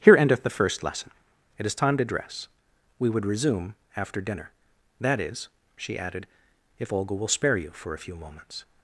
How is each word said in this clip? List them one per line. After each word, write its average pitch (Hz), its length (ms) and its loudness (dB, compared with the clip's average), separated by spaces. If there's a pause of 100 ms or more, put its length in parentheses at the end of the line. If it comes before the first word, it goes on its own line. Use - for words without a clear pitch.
"Here 214 140 12
endeth 135 300 4
the 120 60 -2
first - 320 0
lesson. - 280 -6 (480)
It 107 80 -4
is 104 80 -2
time 139 240 2
to 123 80 0
dress. - 420 -8 (500)
We 123 120 2
would 110 160 -2
resume 104 500 0 (220)
after 98 240 -6
dinner. 95 280 -8 (480)
That 127 220 0
is," 87 300 -8 (260)
she - 220 -8
added, 92 280 -8 (520)
"if 117 120 -8
Olga 98 240 -2
will 101 140 -4
spare 135 300 0
you 78 120 -6
for - 220 -12
a 78 60 -8
few - 180 -14
moments." 78 480 -16 (200)